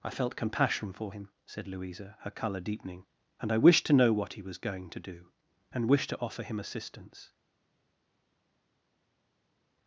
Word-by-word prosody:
'I - - -4
felt 125 -1 -3
compassion 110 -3 0
for 105 0 -8
him,' 100 -1 -12 0.2
said - - -10
Louisa, 95 +2 -10
her 105 - -8
colour 100 -3 -4
deepening, 95 -2 -8 0.4
'and 110 - -3
I 110 - +2
wished 160 +8 +8
to 150 - +2
know 125 -4 +8
what 105 -1 -3
he 105 - -11
was 95 -1 -10
going 95 -2 -7
to - - -9
do, 85 -2 -13 0.5
and 120 -2 -1
wished 140 0 +4
to - - -4
offer 120 - -5
him 110 -4 -6
assistance. 100 - -11
105 Hz, 165 wpm, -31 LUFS, 95-115 Hz, 0.5 s, wished